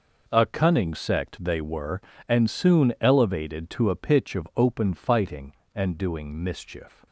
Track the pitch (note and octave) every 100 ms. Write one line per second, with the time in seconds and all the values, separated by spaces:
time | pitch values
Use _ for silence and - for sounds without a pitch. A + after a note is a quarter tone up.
0 | _ _ _ A2+ A2 - D#3+ D#3 F2 D#2+
1 | - E2+ C#2+ - F2+ E2 D2+ D#2 D2 F2
2 | - - - A#2+ A2+ - F3+ E3+ C3 -
3 | A#2 C#3 A2 F2 D#2 D#2 E2 - A2 F2+
4 | - D3 - F#2+ D#2+ - B2 - G2+ F2
5 | - A#2 F#2+ C#2+ C#2 _ _ G#2+ F#2+ D#2+
6 | F#2 D#2+ D2 D2+ F2+ E2 - - - _
7 | _